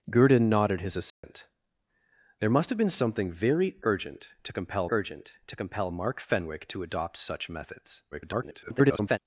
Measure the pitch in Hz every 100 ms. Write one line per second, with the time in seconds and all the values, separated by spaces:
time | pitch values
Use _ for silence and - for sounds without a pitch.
0 | - 120 135 127 113 107 104 92 90 90
1 | - _ - - - _ _ _ _ _
2 | _ _ _ _ 107 135 170 226 208 -
3 | 120 110 92 85 113 160 190 - 110 98
4 | 73 73 - - - - 90 98 87 113
5 | 95 76 - _ - - 98 104 92 87
6 | 104 - - 104 80 78 - 98 85 87
7 | 80 - - 78 - 82 - - - -
8 | _ 73 - 110 - - - 113 139 -
9 | 101 113